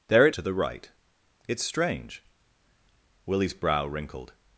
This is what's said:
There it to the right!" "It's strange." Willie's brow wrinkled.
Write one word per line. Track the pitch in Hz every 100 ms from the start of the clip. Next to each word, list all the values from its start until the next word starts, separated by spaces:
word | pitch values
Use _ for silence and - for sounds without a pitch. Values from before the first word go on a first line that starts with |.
| -
There | 110 147
it |
to | 147
the | 87
right!" | 95 71 60 - _ _ _ _ _ -
"It's | 120
strange." | - - 170 76 58 - _ _ _ _ _ _ _ _ _ _ -
Willie's | 98 92
brow | - 82 76 73
wrinkled. | 73 73 67 64 _ _